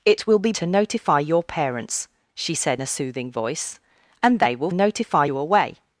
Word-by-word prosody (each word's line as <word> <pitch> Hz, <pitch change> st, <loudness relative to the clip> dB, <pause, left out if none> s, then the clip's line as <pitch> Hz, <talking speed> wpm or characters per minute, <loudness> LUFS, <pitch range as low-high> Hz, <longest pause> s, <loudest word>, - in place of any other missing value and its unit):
"It 425 Hz, -1 st, +4 dB
will 215 Hz, -1 st, +5 dB
be 225 Hz, +3 st, +1 dB
to 170 Hz, -, -2 dB
notify 200 Hz, -4 st, +2 dB
your 165 Hz, +4 st, +1 dB
parents," 135 Hz, -9 st, -3 dB, 0.3 s
she 165 Hz, -, -3 dB
said 130 Hz, -3 st, 0 dB
a 135 Hz, -, -5 dB
soothing 130 Hz, -2 st, -5 dB
voice, 115 Hz, +6 st, -5 dB, 0.4 s
"and 240 Hz, 0 st, +5 dB
they 120 Hz, -, +3 dB
will 155 Hz, +8 st, -3 dB
notify 200 Hz, -4 st, +2 dB
you 140 Hz, -1 st, -3 dB
away." 155 Hz, +9 st, +2 dB
165 Hz, 180 wpm, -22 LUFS, 135-210 Hz, 0.4 s, will